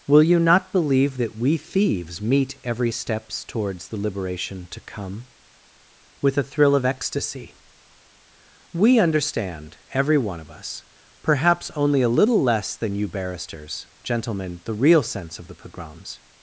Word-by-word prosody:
Will 150 +2 +8
you 170 +2 +5
not 175 +3 +4
believe 140 -6 +2
that 115 -3 -3
we 135 +8 +2
thieves 100 - -1
meet 135 +4 0
every 120 -1 -1
steps 110 -2 -5
towards 100 -5 -5
the 110 - -7
liberation 95 -2 -5
to 115 - -10
come 105 +3 -10 0.9
with 140 0 +2
a 140 - +3
thrill 140 0 +3
of 135 -2 +1
ecstasy? 130 +1 -3 1.1
"We 225 +8 +5
understand, 115 - -1 0.2
every 140 +3 +3
one 100 - -2
of 80 -1 -16
us 75 - -10 0.4
perhaps 170 +4 +2
only 145 -2 +2
a 120 - +3
little 210 - +4
less 115 -6 0
than 105 -3 -4
you 105 +1 -2
barristers, 90 -6 -7 0.2
gentlemen 100 -7 -4
the 115 - -4
real 145 +8 +6
sense 85 -5 -7
of - - -15
the - - -14
pogroms. 80 -1 -13
120 Hz, 150 wpm, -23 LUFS, 95-145 Hz, 1.1 s, Will